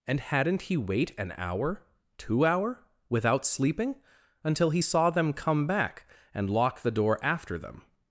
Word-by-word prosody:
And 135 +3 0
hadn't 155 +7 0
he 185 - -1
wait 100 -8 -1
an 95 -5 -6
hour, 90 +1 -4 0.3
two 120 +8 +1
hour, 205 +9 +1 0.2
without 120 +3 +2
sleeping, 225 - +1 0.4
until 155 +1 +2
he 175 +2 +2
saw 170 0 +4
them 165 -4 +1
come 150 0 0
back - - -1 0.3
and 100 -1 -2
lock 120 +4 +1
the 120 - 0
door 110 0 +2
after 155 - -1
them? 80 - -15
145 Hz, 165 wpm, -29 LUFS, 110-170 Hz, 0.4 s, saw